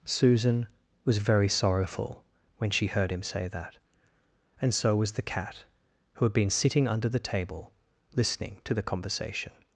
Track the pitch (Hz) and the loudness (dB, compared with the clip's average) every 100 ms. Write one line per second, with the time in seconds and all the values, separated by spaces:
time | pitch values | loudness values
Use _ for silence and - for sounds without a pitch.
0 | - - 131 120 120 120 117 _ _ _ | -6 4 6 6 4 0 -2 _ _ _
1 | - 104 104 107 101 - 101 95 92 - | 0 2 4 4 4 2 2 2 0 -4
2 | - - _ _ _ _ 107 - 101 101 | -8 -10 _ _ _ _ -2 0 0 0
3 | 92 92 98 - 92 90 - - _ _ | -2 -2 -6 -6 -6 -8 -12 -16 _ _
4 | _ _ _ _ _ _ 131 113 117 107 | _ _ _ _ _ _ -2 0 2 2
5 | 107 - - - 92 - - _ _ _ | 0 -2 -4 -6 -6 -14 -20 _ _ _
6 | _ - 117 113 98 - 139 151 127 110 | _ -2 0 2 0 2 2 2 0 0
7 | 113 123 - 101 90 80 - _ _ _ | -2 -2 -2 -4 -4 -10 -14 _ _ _
8 | _ - 113 - - 101 - 110 - 92 | _ -2 -2 -2 -10 -12 -4 -4 -2 -6
9 | 90 - - - - - _ | -4 -6 -6 -8 -10 -16 _